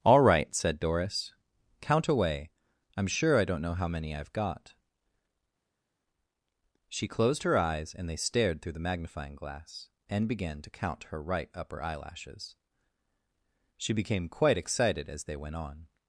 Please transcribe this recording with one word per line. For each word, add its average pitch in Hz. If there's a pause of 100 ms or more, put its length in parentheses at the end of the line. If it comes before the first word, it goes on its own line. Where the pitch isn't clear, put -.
"All 131
right," 85
said 78
Doris, 85 (480)
"count 156
away. 82 (480)
I'm 98
sure 156
I 101
don't 87
know 85
how 90
many 80
I've 76
got." 101 (2250)
She -
closed 120
her 170
eyes, 80
and 87
they 80
stared 95
through -
the 78
magnifying 80
glass, 73 (180)
and 107
began 90
to -
count -
her 78
right 82
upper 85
eyelashes. 76 (1200)
She -
became 98
quite 139
excited 82
as 73
they 76
went 73
on. 78 (240)